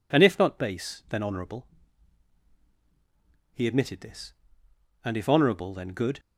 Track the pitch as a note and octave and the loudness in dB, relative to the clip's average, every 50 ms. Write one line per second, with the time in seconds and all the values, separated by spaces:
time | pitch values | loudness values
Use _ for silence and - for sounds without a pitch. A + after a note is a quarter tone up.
0 | _ _ - C#3+ F#3+ F#3+ - - G3 D#3 - _ C3+ A2 F#2+ F2+ - - - - | _ _ 6 6 6 6 6 4 0 0 2 _ -6 -6 -6 -8 -12 -14 -14 -16
1 | _ - - G#2+ G#2 G#2 G2 F#2 F2+ - G#2 B2 - _ _ _ _ _ _ _ | _ -8 -6 -4 -4 -4 -6 -6 -8 -10 -12 -14 -14 _ _ _ _ _ _ _
2 | _ _ _ _ _ _ _ _ _ _ _ _ _ _ _ _ _ _ _ _ | _ _ _ _ _ _ _ _ _ _ _ _ _ _ _ _ _ _ _ _
3 | _ _ _ _ _ _ _ _ _ _ _ - A#2+ A#2 A2 C3+ B2 - G2+ F#2 | _ _ _ _ _ _ _ _ _ _ _ -4 -2 0 0 0 -2 -2 -8 -14
4 | - A2 - - - - _ _ _ _ - _ _ _ _ _ _ _ _ _ | -16 -20 -18 -18 -18 -20 _ _ _ _ -20 _ _ _ _ _ _ _ _ _
5 | _ A#2+ A2 A2 G2+ C3+ C#3 D#3+ D3+ B2 G2+ E2+ F2+ F#2+ F#2+ F#2 F2+ F#2 F2+ - | _ -6 -6 -4 2 4 4 4 4 2 0 -2 -8 -10 -10 -10 -12 -12 -6 -4
6 | A#2 B2 C3+ - _ _ _ | -4 -4 -4 -8 _ _ _